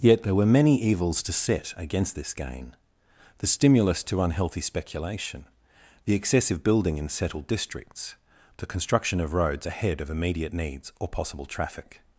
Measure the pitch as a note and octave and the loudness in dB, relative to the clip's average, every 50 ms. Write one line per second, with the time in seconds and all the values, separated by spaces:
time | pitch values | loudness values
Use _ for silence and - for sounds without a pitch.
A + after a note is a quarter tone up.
0 | - A#2 A2+ A2+ - G#2 F#2 G2 G2+ G#2+ A#2+ C#3 D3+ D3+ C#3+ B2 A2+ G#2+ G#2+ F2 | 8 8 6 6 4 0 2 4 6 6 6 6 6 6 4 4 4 2 2 2
1 | F2 E2+ E2 - - - F2+ - - - A2 E2 - - - - E2 D2 - F#2 | 2 0 0 -2 -4 -4 -4 -2 0 0 -2 -2 -4 -10 -10 -10 -8 -4 -2 -2
2 | G2 - - - D2 - - - D2 B1+ B1+ B1 B1+ B1 - _ _ _ _ _ | -2 -2 -4 -8 -10 -10 -8 -8 -8 -8 -10 -12 -14 -16 -18 _ _ _ _ _
3 | _ _ _ _ - - _ _ - - - - D3 C#3+ C#3 A#2+ G#2 F#2+ E2+ - | _ _ _ _ -20 -20 _ _ -2 -2 2 4 6 6 8 8 6 4 2 0
4 | - - G2+ F#2 F#2 E2+ D#2+ F2+ F#2 E2 - F2+ D#2+ - - E2+ - - - D#2+ | -2 -2 0 0 0 0 0 0 -2 -2 -2 -6 -8 -4 -6 -6 -8 -6 -8 -8
5 | D#2 F2 A2 F#2+ - - - C#2 C#2+ _ _ _ _ _ _ _ - - _ _ | -6 -6 -8 -8 -10 -12 -12 -14 -18 _ _ _ _ _ _ _ -20 -20 _ _
6 | _ - G#2 G2 - - - B2+ A#2+ - F#2+ E2 - A2 A2 A2+ F2+ F2+ D2+ D2 | _ 0 0 0 2 2 2 2 2 2 -2 0 2 2 2 4 2 0 -2 -2
7 | D2+ D2 - - F#2+ D#2+ - D#2 C#2+ - A2+ G#2 - - - - - _ - - | -4 -6 -4 -4 -4 -4 -4 -8 -4 -4 -4 -4 -4 -8 -10 -14 -14 _ -14 -14
8 | - - - _ _ _ _ _ _ _ _ - - - - F#2 - - A#2+ A2+ | -14 -14 -14 _ _ _ _ _ _ _ _ -14 -12 -6 -6 -6 -2 0 0 0
9 | - - G2+ F2+ E2+ D2+ D#2+ F2+ E2+ D#2 C#2+ C#2+ - E2+ D#2+ - - G2+ D#2+ C#2+ | 0 0 -2 -2 -2 0 0 0 0 0 -2 -4 -8 -10 -8 -4 -2 -2 -2 -2
10 | D2 C#2 D#2 D#2+ E2+ F2+ F2 E2 D#2+ D2 D#2 F2 E2 D2 C2+ C#2 - - _ _ | -6 -6 -4 -2 -2 -2 -2 -2 -4 -4 -4 -6 -6 -6 -8 -12 -16 -18 _ _
11 | - - - - E2 - - C#2+ C#2 - - - D#2+ - - - - _ - - | -10 -6 -6 -6 -6 -6 -8 -12 -12 -12 -6 -6 -6 -6 -6 -16 -18 _ -20 -20
12 | _ _ _ | _ _ _